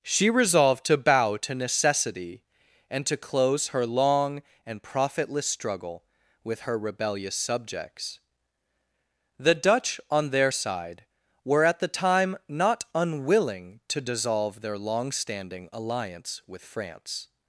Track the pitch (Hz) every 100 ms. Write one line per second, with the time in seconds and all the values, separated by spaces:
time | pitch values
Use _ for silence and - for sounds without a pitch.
0 | - - 202 240 220 170 139 127 - 147
1 | 127 135 110 104 - 127 127 - 147 143
2 | - 92 87 92 _ _ _ _ _ 135
3 | 139 147 - 139 131 147 - 131 120 120
4 | 139 143 143 143 _ _ - 107 - 139
5 | 139 - 147 143 - - 117 95 87 85
6 | _ _ _ _ 113 110 - 117 107 98
7 | 110 101 95 - - 120 110 87 78 -
8 | - - _ _ _ _ _ _ _ _
9 | _ _ _ _ 143 165 185 240 - -
10 | _ 151 147 135 135 - 110 92 85 87
11 | _ _ _ _ 127 147 165 175 180 -
12 | 185 185 190 190 - 147 196 233 - 165
13 | 170 151 135 214 147 92 90 107 _ 147
14 | 123 120 117 110 107 104 107 101 104 113
15 | 131 - - 101 92 90 87 113 113 120
16 | 104 87 - - - 92 - 113 92 -
17 | - - - _